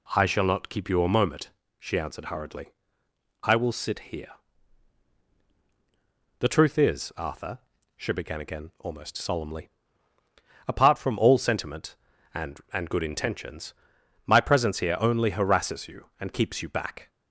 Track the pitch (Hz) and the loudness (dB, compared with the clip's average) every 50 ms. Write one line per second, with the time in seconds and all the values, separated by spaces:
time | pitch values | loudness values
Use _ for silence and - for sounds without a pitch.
0 | _ - - 101 98 92 - 104 98 92 92 98 - - - 107 92 - 92 87 | _ 0 2 2 2 4 2 2 2 2 0 0 -2 -6 -8 -6 -2 0 0 2
1 | 87 87 101 110 104 82 69 - - - _ _ _ _ _ _ - - - 87 | 2 4 4 2 2 2 -2 -10 -16 -18 _ _ _ _ _ _ -8 -4 -4 -4
2 | 78 76 - - 80 - 87 78 76 76 - 71 - - _ _ _ _ _ _ | -4 -4 -10 -10 -10 -8 -8 -8 -8 -10 -10 -14 -14 -14 _ _ _ _ _ _
3 | _ _ _ _ _ _ _ _ - 110 113 117 120 123 113 - - - 104 - | _ _ _ _ _ _ _ _ 2 2 2 4 2 0 -2 -4 -4 -6 -6 -6
4 | - - - 98 - - - _ _ _ _ _ _ _ _ _ _ _ _ _ | -8 -12 -12 -12 -12 -14 -20 _ _ _ _ _ _ _ _ _ _ _ _ _
5 | _ _ _ _ _ _ _ _ _ _ _ _ _ _ _ _ _ _ _ _ | _ _ _ _ _ _ _ _ _ _ _ _ _ _ _ _ _ _ _ _
6 | _ _ _ _ _ _ _ _ - 117 - - 160 143 - 156 147 107 73 - | _ _ _ _ _ _ _ _ -2 2 6 6 4 4 6 4 4 4 2 -2
7 | - - - - 85 76 69 - 82 82 117 - _ _ _ _ _ _ _ _ | -10 -12 -8 -6 -6 -6 -6 -6 -10 -10 -10 -12 _ _ _ _ _ _ _ _
8 | - - 90 85 85 - 80 78 78 - - 78 78 80 _ _ - 92 80 73 | -4 -4 -4 -4 -4 -6 -8 -8 -6 -8 -10 -10 -10 -14 _ _ -10 -10 -10 -8
9 | 76 - - - - - 90 85 78 78 78 80 - _ _ _ _ _ _ _ | -14 -12 -12 -8 -4 -2 -2 -2 -2 -6 -8 -10 -10 _ _ _ _ _ _ _
10 | _ _ _ _ _ _ _ - _ _ - - - - - - 131 143 147 - | _ _ _ _ _ _ _ -20 _ _ -20 -10 -8 -8 2 6 6 6 6 4
11 | - 135 113 101 107 123 135 123 - - 110 101 - 73 73 82 - - - _ | 0 -2 0 6 6 6 6 6 4 0 0 0 -2 -8 -10 -10 -12 -14 -18 _
12 | _ _ _ _ _ _ _ 82 80 73 71 - _ _ - 95 87 82 - 90 | _ _ _ _ _ _ _ -8 -8 -8 -10 -16 _ _ -6 -6 -4 -2 -2 -2
13 | 80 78 76 - - 120 98 - - - 73 78 - - _ _ _ _ _ _ | -2 -2 -4 -4 -4 -4 -4 -6 -10 -14 -12 -12 -16 -16 _ _ _ _ _ _
14 | _ _ _ _ _ - 107 117 - - 143 135 120 107 95 - - 85 85 - | _ _ _ _ _ 6 6 6 6 6 4 4 4 0 0 0 0 0 0 2
15 | 107 117 117 117 117 107 87 101 98 95 98 92 - - 80 - - - - - | 2 2 2 2 0 0 0 0 2 4 4 2 2 -2 -8 -10 -10 -14 -16 -18
16 | - _ _ _ 101 95 - - 113 - - - - 80 - - - - - - | -20 _ _ _ -10 -8 0 -2 -2 -2 -2 -10 -10 -6 -6 -6 -6 -6 -10 -12
17 | - _ _ _ _ _ | -20 _ _ _ _ _